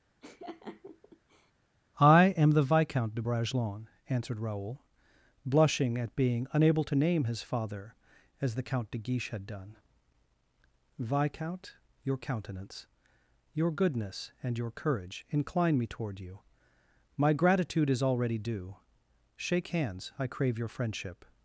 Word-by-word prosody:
"I 170 Hz, +6 st, +10 dB
am 150 Hz, -1 st, +6 dB
the 155 Hz, 0 st, +5 dB
Viscount 135 Hz, -7 st, +2 dB
de 120 Hz, -, -4 dB
Bragelonne," 115 Hz, -2 st, -2 dB, 0.2 s
answered 120 Hz, -3 st, -3 dB
Raoul, 110 Hz, +4 st, -7 dB, 0.6 s
blushing 140 Hz, -3 st, +3 dB
at 115 Hz, -4 st, -6 dB
being 125 Hz, -2 st, +1 dB
unable 155 Hz, 0 st, +5 dB
to 145 Hz, -, -4 dB
name 155 Hz, +1 st, +3 dB
his 115 Hz, -3 st, -4 dB
father, 110 Hz, -2 st, -6 dB, 0.5 s
as 130 Hz, -5 st, -1 dB
the 130 Hz, -, -3 dB
Count 125 Hz, -4 st, -4 dB
de 120 Hz, -, -6 dB
Guiche 125 Hz, +2 st, -4 dB
had 105 Hz, -4 st, -8 dB
done. 100 Hz, +1 st, -13 dB, 1.2 s
"Viscount, 150 Hz, +8 st, -3 dB, 0.3 s
your 135 Hz, 0 st, -1 dB
countenance, 105 Hz, -6 st, -8 dB, 0.7 s
your 165 Hz, +2 st, 0 dB
goodness 120 Hz, -, -2 dB
and 120 Hz, -2 st, -4 dB
your 120 Hz, -1 st, -4 dB
courage 105 Hz, -, -4 dB
incline 160 Hz, +1 st, +1 dB
me 120 Hz, -2 st, -1 dB
toward 100 Hz, -1 st, -9 dB
you; 95 Hz, +2 st, -15 dB, 0.7 s
my 150 Hz, +2 st, +4 dB
gratitude 170 Hz, -2 st, +3 dB
is 135 Hz, -2 st, +1 dB
already 120 Hz, -4 st, +1 dB
due. 100 Hz, -3 st, -7 dB, 0.6 s
Shake 175 Hz, -1 st, -2 dB
hands, 125 Hz, -, -4 dB
I 135 Hz, -2 st, -3 dB
crave 125 Hz, -3 st, -1 dB
your 115 Hz, -1 st, -4 dB
friendship." 105 Hz, -6 st, -7 dB
125 Hz, 130 wpm, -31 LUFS, 110-150 Hz, 1.2 s, I